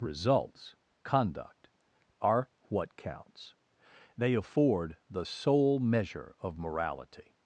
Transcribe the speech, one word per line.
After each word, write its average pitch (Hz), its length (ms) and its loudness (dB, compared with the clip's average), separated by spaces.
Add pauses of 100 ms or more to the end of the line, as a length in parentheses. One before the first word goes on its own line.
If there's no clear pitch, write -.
Results, 85 720 0 (280)
conduct, - 640 -2 (520)
are 113 280 2 (200)
what 90 260 -4
counts; - 580 -14 (640)
they 123 180 2
afford 101 600 2 (140)
the 92 160 -4
sole 139 540 2
measure 113 640 -2
of 85 160 -6
morality. 80 760 -6 (100)